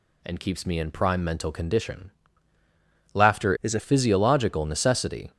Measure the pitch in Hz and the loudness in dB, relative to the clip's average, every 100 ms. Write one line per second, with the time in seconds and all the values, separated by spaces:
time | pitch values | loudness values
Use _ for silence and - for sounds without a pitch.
0 | _ _ - 87 - 90 92 82 80 - | _ _ -10 -6 -4 -4 -4 -4 -4 0
1 | 95 90 85 82 82 - 82 - - - | 0 0 -2 -4 -6 -6 -2 -2 -2 -14
2 | 98 _ _ _ _ _ _ _ _ _ | -18 _ _ _ _ _ _ _ _ _
3 | _ 101 104 101 104 - 113 110 - 139 | _ 4 4 6 0 0 -2 -4 0 2
4 | 123 95 107 143 104 - 78 78 131 123 | 4 4 4 2 0 -2 -4 0 0 0
5 | 85 57 50 | -4 -8 -12